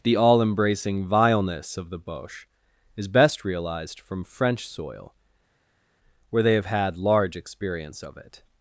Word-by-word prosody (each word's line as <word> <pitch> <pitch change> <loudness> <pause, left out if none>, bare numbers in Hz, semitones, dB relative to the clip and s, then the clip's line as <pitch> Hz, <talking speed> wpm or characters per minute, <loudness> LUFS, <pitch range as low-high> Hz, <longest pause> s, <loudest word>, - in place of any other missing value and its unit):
The 120 -1 +3
all 115 +1 +6
embracing 105 -2 0
vileness 100 -6 +2
of 90 -3 -10
the 90 - -9
Boche 80 - -13 0.5
is 100 - -7
best 125 +5 +4
realized 85 -4 -6
from 95 -1 -10
French 125 +3 -2
soil, - - -13 1.2
where 115 - +2
they 110 -1 +4
have 105 -3 0
had 95 -3 -2
large 100 -2 +1
experience 85 -4 -9
of - - -15
it. - - -21
100 Hz, 145 wpm, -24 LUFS, 90-110 Hz, 1.2 s, all